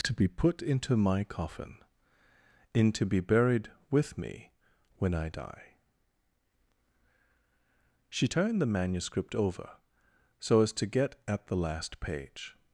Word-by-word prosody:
To 130 - +1
be 100 -4 +3
put 165 - +1
into 130 -3 +1
my 100 -1 +3
coffin, 105 - -10 0.9
in 110 -1 +5
to 110 - 0
be 95 -1 +1
buried 115 +4 +3 0.2
with 150 +2 +1
me - - -10 0.5
when 95 -2 0
I 80 -1 -3
die." 80 - -13 2.3
She - - +1
turned 200 +4 +1
the 150 - +3
manuscript 90 0 -2
over, 100 -6 -2 0.6
so 110 -1 +5
as 110 0 +3
to 110 - -1
get 130 +6 -1
at 105 -1 -4
the 95 - -2
last 80 -1 -4
page. 70 -2 -9
105 Hz, 130 wpm, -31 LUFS, 90-125 Hz, 2.3 s, in